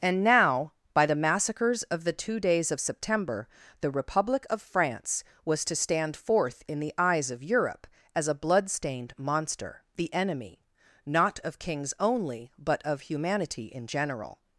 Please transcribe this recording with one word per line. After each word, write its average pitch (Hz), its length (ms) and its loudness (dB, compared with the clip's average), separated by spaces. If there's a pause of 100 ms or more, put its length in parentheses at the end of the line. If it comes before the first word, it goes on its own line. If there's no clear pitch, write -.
And 185 220 2
now, 170 500 4 (200)
by 151 120 6
the 151 100 2
massacres 202 680 0
of 165 200 -4
the 170 100 0
two 220 260 -6
days 170 320 2
of 156 100 -2
September, 147 680 -4 (320)
the 147 100 0
republic 202 600 0
of 214 120 -2
France - 640 -2 (200)
was 156 220 0
to 165 100 -4
stand 160 400 0
forth 180 500 0
in 147 140 -6
the 151 180 -6
eyes 170 320 2
of 123 140 -10
Europe 180 420 0 (300)
as 151 120 0
a 151 60 0
blood 180 360 2
stained 127 480 -6
monster, 143 680 -4 (120)
the 165 160 -4
enemy, 151 520 -4 (420)
not 165 340 2
of - 180 -6
kings 143 420 -6
only, 180 580 -2
but 151 260 0
of 147 180 -2
humanity 160 640 -4
in 120 200 -12
general. 131 540 -4 (180)